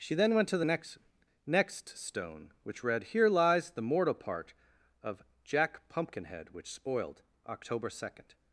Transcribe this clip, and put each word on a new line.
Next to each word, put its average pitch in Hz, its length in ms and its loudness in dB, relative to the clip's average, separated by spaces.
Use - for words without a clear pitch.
She - 140 -4
then 214 180 4
went 220 160 4
to 190 80 0
the 165 80 2
next 160 360 -2
next - 540 0
stone, 78 540 -8
which - 220 -8
read: 117 260 -2
Here 220 180 4
Lies 170 440 4
the - 80 -6
Mortal 147 340 2
Part 87 380 -8
of 104 220 -8
JACK - 460 -2
PUMPKINHEAD 87 640 -6
Which 85 200 -14
Spoiled 110 520 -6
October 117 460 -6
second. - 460 -12